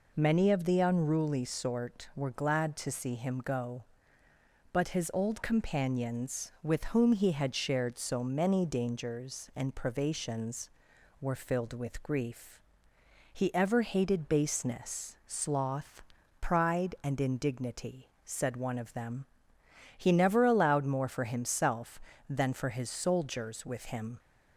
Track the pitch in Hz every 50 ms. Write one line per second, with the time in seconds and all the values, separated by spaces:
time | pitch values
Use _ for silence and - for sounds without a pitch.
0 | _ _ _ 151 151 151 160 175 190 202 202 185 170 175 180 180 180 180 180 175
1 | 160 147 160 160 156 151 147 131 123 - - - - 127 123 120 120 120 - -
2 | - - - 139 139 135 117 - 143 147 151 156 160 156 147 - - 139 - -
3 | - 127 123 113 120 135 127 127 - - 135 131 123 123 123 123 113 _ - _
4 | _ _ _ _ _ _ _ _ _ _ _ _ _ - - 180 180 - - 185
5 | 170 - - 185 196 214 220 - - - 226 220 - - - 143 131 131 131 123
6 | 120 117 117 120 123 131 - - - - - _ - 151 160 151 - - - 226
7 | 240 240 233 190 208 190 156 139 143 131 131 - - - 139 127 123 120 120 -
8 | - - 135 123 123 127 131 147 170 190 196 190 180 156 135 123 120 120 120 120
9 | - 120 117 120 127 131 - - - - _ 131 135 135 - - - 131 117 143
10 | 139 151 160 - - - 113 113 113 113 117 - - - - _ _ _ - -
11 | - - _ - 135 135 131 - - - 135 123 117 113 - 120 120 117 - -
12 | - - 151 139 120 117 117 - - - - - _ _ _ _ _ _ _ _
13 | _ _ - - - - - - 196 180 - 175 190 190 233 240 220 - - 190
14 | 190 180 196 180 147 - 160 147 151 151 - - - 127 120 120 - - - -
15 | - - - _ _ - - - - 151 147 139 135 131 135 143 147 - - -
16 | - - - _ _ _ _ _ - - 180 170 165 170 170 175 185 185 - -
17 | - 143 139 131 139 131 131 120 - 147 127 120 127 120 - - - 113 123 131
18 | 123 _ _ _ _ - - - 151 131 120 123 127 127 123 123 117 - - 123
19 | 113 117 120 139 135 _ _ _ _ _ _ _ _ _ - - - - - -
20 | - 185 175 170 180 196 202 233 247 247 233 208 170 147 143 147 139 139 135 131
21 | 135 131 - - 127 110 120 120 123 - - - 165 143 113 113 120 - - -
22 | - - - - - - 143 127 135 131 127 - - 131 110 127 123 - - -
23 | - 180 180 180 156 127 - 127 113 110 113 - - 127 123 113 - - - 113
24 | 110 113 120 113 _ _ _ _ _ _ _